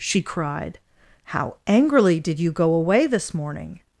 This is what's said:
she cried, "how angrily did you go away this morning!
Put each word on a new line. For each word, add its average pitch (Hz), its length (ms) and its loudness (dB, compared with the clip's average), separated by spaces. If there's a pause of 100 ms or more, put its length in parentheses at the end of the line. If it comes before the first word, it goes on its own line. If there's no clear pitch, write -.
she - 220 -2
cried, 151 560 -8 (460)
"how - 320 -6 (100)
angrily 220 520 4
did 156 200 -4
you 170 120 0
go 165 220 2
away 180 320 2
this 247 300 -4
morning! 156 460 -10 (180)